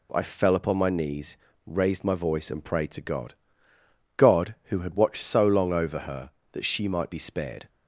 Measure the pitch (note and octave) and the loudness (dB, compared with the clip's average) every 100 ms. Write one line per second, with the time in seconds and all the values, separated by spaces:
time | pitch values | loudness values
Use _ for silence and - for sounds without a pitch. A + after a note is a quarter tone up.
0 | _ - F2+ - G2 F#2 - F#2+ F#2 F2+ | _ -4 -4 2 2 4 0 0 0 0
1 | D2+ C#2+ C#2+ - _ _ - F2 F#2 F#2+ | -2 -4 -8 -14 _ _ -6 0 0 0
2 | G2+ F2+ E2+ D#2 - D2+ - D#2+ D2+ - | -2 -2 -2 -2 -4 -8 -4 -4 -4 -8
3 | C#2+ C#2+ A#1 - _ _ _ _ _ _ | -6 -8 -8 -18 _ _ _ _ _ _
4 | _ - B2+ F2 F2 - _ F#2+ F2+ F2+ | _ 6 8 8 0 -8 _ -4 -4 2
5 | G#2 - - A#2+ G#2 G2+ F#2 F2 E2 D2+ | 2 0 0 2 4 4 2 0 -2 -4
6 | D2 C2+ C2+ _ _ - - - G2+ F2 | -8 -10 -12 _ _ -8 -4 -2 -2 -4
7 | - D#2+ - - C#2 G#1 - _ | -4 -6 -6 -6 -8 -10 -18 _